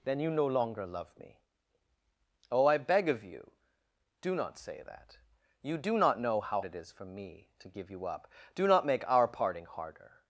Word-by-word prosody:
"Then 135 +1 -2
you 160 +2 -1
no 150 -2 +1
longer 115 -6 -1
love 90 -1 -11
me!" - - -22 1.1
"Oh, 130 +3 +4
I 150 +1 +6
beg 180 +5 +2
of 125 -8 0
you, 90 -4 -17 0.7
do 185 +1 -2
not - - -5
say - - -13
that! - - -20 0.4
You 155 +4 -5
do 215 +8 -1
not - - +4
know 115 -3 0
how 100 - -3
it 90 -2 -12
is 85 0 -13
for 100 - -17
me 95 -2 -16
to - - -19
give 95 -1 -14
you 95 -1 -11
up - - -8 0.3
do 190 +2 +1
not 185 -4 +6
make 140 - 0
our 125 -1 +6
parting 85 -5 -4
harder." - - -13
125 Hz, 200 wpm, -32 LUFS, 95-155 Hz, 1.1 s, I